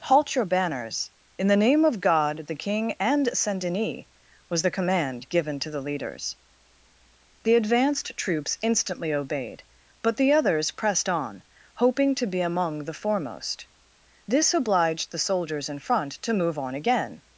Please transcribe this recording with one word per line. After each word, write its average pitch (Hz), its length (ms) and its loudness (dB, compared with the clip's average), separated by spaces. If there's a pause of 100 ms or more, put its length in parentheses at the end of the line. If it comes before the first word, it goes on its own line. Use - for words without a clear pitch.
"Halt 285 280 4
your 240 120 2
banners, 160 680 -2 (260)
in 190 80 0
the 202 160 6
name 294 240 6
of 240 160 2
God, 156 460 2
the 160 80 -4
king, 214 380 -4
and 262 440 2
Saint 196 220 -2
Denis!" 175 460 -4 (440)
was 165 140 0
the 170 100 0
command 170 560 -2
given 151 320 -2
to 156 120 -6
the 147 100 -6
leaders. 131 560 -8 (1040)
The 226 120 4
advanced 240 600 2
troops 156 460 -4
instantly 170 520 -2
obeyed; 139 520 -4 (360)
but 226 140 0
the 269 160 4
others 202 400 2
pressed 202 380 -2
on, 127 340 -4 (320)
hoping 262 400 2
to 247 120 -2
be 180 120 -2
among 170 460 0
the 156 100 -8
foremost. 165 720 -6 (580)
This 277 280 2
obliged 180 580 0
the 165 80 -8
soldiers 156 500 -2
in 143 100 -6
front 143 340 -2
to - 200 -6
move 170 240 0
on 131 180 -6
again. 156 460 -2 (160)